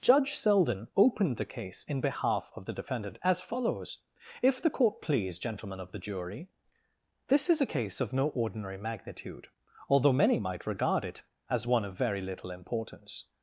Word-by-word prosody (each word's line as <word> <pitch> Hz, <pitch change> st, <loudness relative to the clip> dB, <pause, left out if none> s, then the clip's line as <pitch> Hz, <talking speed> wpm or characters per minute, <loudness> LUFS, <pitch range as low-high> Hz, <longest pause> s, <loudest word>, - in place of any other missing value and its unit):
JUDGE 275 Hz, +2 st, +6 dB
SELDEN 180 Hz, -, +3 dB
opened 200 Hz, -, +5 dB
the -, -, -2 dB
case 95 Hz, -1 st, -6 dB
in 140 Hz, -3 st, -3 dB
behalf 135 Hz, -3 st, 0 dB
of -, -, -10 dB
the -, -, -4 dB
defendant, 105 Hz, -6 st, -5 dB
as 180 Hz, -1 st, +3 dB
follows: 235 Hz, +5 st, -3 dB, 0.4 s
If 255 Hz, 0 st, +4 dB
the 325 Hz, -, +2 dB
Court 230 Hz, -6 st, +2 dB
please, 95 Hz, -, 0 dB
Gentlemen 100 Hz, -2 st, -6 dB
of 95 Hz, -1 st, -9 dB
the -, -, -7 dB
Jury: 100 Hz, -, -6 dB, 0.8 s
This 280 Hz, +5 st, +5 dB
is 325 Hz, -3 st, +5 dB
a 275 Hz, -, +2 dB
case 110 Hz, -, 0 dB
of 125 Hz, -4 st, -2 dB
no 135 Hz, +3 st, +2 dB
ordinary 110 Hz, -7 st, -3 dB
magnitude, 110 Hz, +1 st, -8 dB, 0.4 s
although 140 Hz, 0 st, +6 dB
many 130 Hz, -, +4 dB
might 95 Hz, -4 st, -4 dB
regard -, -, +1 dB
it -, -, -8 dB, 0.3 s
as 120 Hz, -1 st, +2 dB
one 120 Hz, -3 st, +3 dB
of 100 Hz, -2 st, -7 dB
very 100 Hz, -3 st, 0 dB
little 95 Hz, -1 st, -6 dB
importance. 100 Hz, +6 st, -5 dB
120 Hz, 175 wpm, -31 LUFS, -, 0.8 s, JUDGE